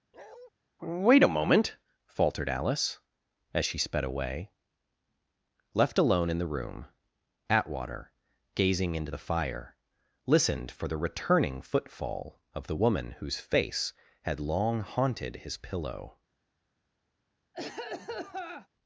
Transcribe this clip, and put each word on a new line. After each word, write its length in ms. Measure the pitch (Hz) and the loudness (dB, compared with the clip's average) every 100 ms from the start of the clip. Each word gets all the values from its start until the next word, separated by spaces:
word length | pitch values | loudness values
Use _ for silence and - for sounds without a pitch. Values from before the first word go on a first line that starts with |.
| _ - 415 466 494 _ _ _ | _ -20 -20 -20 -20 _ _ _
"Wait 420 | 165 175 196 269 | -8 2 6 8
a 60 | 135 | 8
moment," 480 | 78 78 180 - - _ _ _ | 4 4 4 4 -6 _ _ _
faltered 420 | - 80 - 65 | 2 2 2 -2
Alice, 520 | 65 82 147 - - _ _ _ _ _ | -2 -2 -2 -4 -6 _ _ _ _ _
as 140 | 82 - | -2 -2
she 100 | 80 | -4
sped 280 | - 76 | -2 -2
away. 460 | 67 67 65 69 98 _ _ _ _ _ _ _ _ _ _ _ _ | -2 -4 -4 -6 -10 _ _ _ _ _ _ _ _ _ _ _ _
Left 240 | 101 135 - | 2 2 4
alone 320 | 147 90 85 | 4 4 4
in 80 | 85 | 0
the 80 | 85 | 0
room, 400 | 71 55 50 - _ _ _ _ _ - | -2 -6 -10 -14 _ _ _ _ _ 0
Atwater, 640 | 110 - 69 62 55 - _ _ _ _ | 2 2 -6 -6 -8 -12 _ _ _ _
gazing 400 | - 95 90 90 | 2 4 4 0
into 160 | 82 76 | 0 -4
the 100 | 71 | -6
fire, 580 | - 85 73 58 62 _ _ _ _ _ - | -2 -2 0 -4 -10 _ _ _ _ _ 2
listened 440 | 156 - 67 62 | 4 4 -2 -6
for 180 | - 80 | -6 -4
the 100 | 78 | -2
returning 640 | 82 - - 180 90 65 | -2 -4 2 4 4 -2
footfall 760 | - 139 - - - - - _ _ | -2 -2 -2 -8 -6 -6 -10 _ _
of 120 | 76 - | -10 -4
the 100 | |
woman 380 | 78 117 90 60 - | 2 2 2 -4 -8
whose 220 | 71 - | -8 -8
face 520 | - 104 60 - - _ _ _ | 0 0 0 -6 -8 _ _ _
had 180 | - 73 | -6 -4
long 400 | 73 85 110 117 | -2 0 0 -2
haunted 560 | 107 - 131 113 64 58 | -4 -2 -2 -2 -8 -8
his 200 | - - | -12 -12
pillow. 600 | - 92 69 52 50 _ _ _ _ _ _ _ _ _ _ _ _ _ _ - 294 - 466 427 - 440 381 392 339 277 - _ | -8 -6 -6 -8 -12 _ _ _ _ _ _ _ _ _ _ _ _ _ _ -12 -10 -10 -10 -10 -8 -8 -8 -10 -10 -12 -16 _